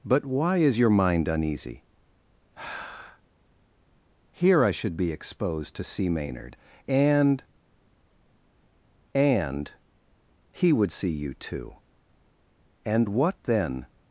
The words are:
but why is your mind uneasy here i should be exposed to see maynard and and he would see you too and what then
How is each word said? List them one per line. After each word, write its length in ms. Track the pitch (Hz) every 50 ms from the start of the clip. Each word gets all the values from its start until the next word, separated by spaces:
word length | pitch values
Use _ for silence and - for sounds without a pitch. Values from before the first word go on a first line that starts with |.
| -
but 200 | 101 120 143 -
why 320 | 135 131 131 156 175 190
is 220 | 185 160 143 113 113
your 100 | 120 113
mind 380 | 107 101 95 90 87 85 78
uneasy 580 | 78 80 80 80 76 76 69 - 62 58 - _ _ _ _ _ _ _ _ _ _ _ _ _ _ _ - - - - - - - - - - - - _ _ _ _ _ _ _ _ _ _ _ _ _ _ _ _ _ _ _ _ _ _ _
here 320 | _ - 170 190 185 156 123
i 80 | 104
should 260 | 92 - - 104 82
be 140 | 82 90 85
exposed 640 | 78 - - - - _ 110 90 80 78 76 - _
to 80 | - -
see 260 | - - - 95 90
maynard 480 | 85 78 73 71 64 58 57 62 - _ _ - - - _
and 560 | - 135 135 143 147 147 147 143 143 139 131 - _ _ _ _ _ _ _ _ _ _ _ _ _ _ _ _ _ _ _ _ _ _ _ _ _ _ _ _ _ _ _ _ _
and 600 | _ 139 143 147 127 101 80 71 67 71 73 - - _ _ _ _ _ _ _ _ _ _ _ _ _ _ _
he 180 | _ - - 175
would 220 | 151 117 104 90
see 160 | - - - 90
you 260 | 80 73 73 69 67
too 440 | _ - - 87 69 60 55 55 - _ _ _ _ _ _ _ _ _ _ _ _ _ _ _ _ _ _ _ _ _
and 240 | 110 107 113 117 101
what 340 | 101 117 147 180 - _
then 440 | _ - 117 107 90 71 65 64 64 _ _ _ _ _